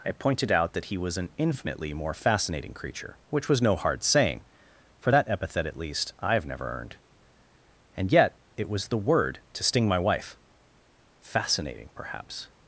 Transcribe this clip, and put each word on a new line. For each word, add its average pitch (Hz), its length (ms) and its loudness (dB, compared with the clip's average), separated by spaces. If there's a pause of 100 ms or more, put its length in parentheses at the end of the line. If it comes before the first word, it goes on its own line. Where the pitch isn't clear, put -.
I - 80 -4
pointed 131 400 0
out 85 220 4
that 85 120 -4
he 98 120 -4
was 90 200 -2
an 90 200 -4
infinitely 98 560 -2
more 78 220 -4
fascinating 95 580 0
creature, - 440 -12 (120)
which 147 180 -2
was 127 140 4
no 107 140 6
hard 76 280 0
saying, 87 400 2 (560)
for - 120 2
that 139 200 4
epithet 87 380 -2
at 76 100 -8
least 78 440 -6
I 107 140 2
have 82 120 0
never 65 220 -6
earned. 60 280 -10 (1000)
And 95 160 0
yet 151 240 6 (200)
it 107 120 -4
was 101 200 -4
the 117 80 0
word 104 420 2 (160)
to - 80 -6
sting 113 260 4
my 90 100 4
wife. 92 400 0 (800)
"Fascinating, 67 760 -4
perhaps!" - 540 -12 (180)